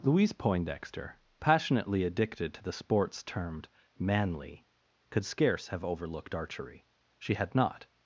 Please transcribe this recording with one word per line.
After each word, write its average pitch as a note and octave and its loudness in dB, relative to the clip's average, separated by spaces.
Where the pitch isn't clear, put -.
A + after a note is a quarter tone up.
Louise F3+ 4
Poindexter, - -2
passionately A#2+ 4
addicted F2 -2
to - -18
the F2 -4
sports - 0
termed E2+ -8
"manly," F2+ 0
could G#2 0
scarce A2+ 0
have F2+ -6
overlooked E2 -6
archery. C#2 -8
She - -2
had F#2+ -4
not. B2+ 0